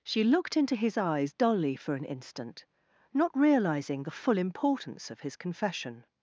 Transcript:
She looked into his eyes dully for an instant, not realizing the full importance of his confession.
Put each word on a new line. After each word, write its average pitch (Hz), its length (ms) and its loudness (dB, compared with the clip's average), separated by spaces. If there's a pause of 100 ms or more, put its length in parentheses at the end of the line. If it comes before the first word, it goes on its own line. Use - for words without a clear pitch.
She 220 200 0
looked 285 340 4
into 277 180 2
his 220 220 0
eyes 156 360 0
dully 190 440 2
for 143 200 -4
an 135 100 -6
instant, 123 600 -12 (480)
not 320 220 0
realizing 180 680 2
the 151 80 -8
full - 260 0
importance 185 720 -2
of 113 100 -14
his 139 140 -8
confession. 165 720 -6 (180)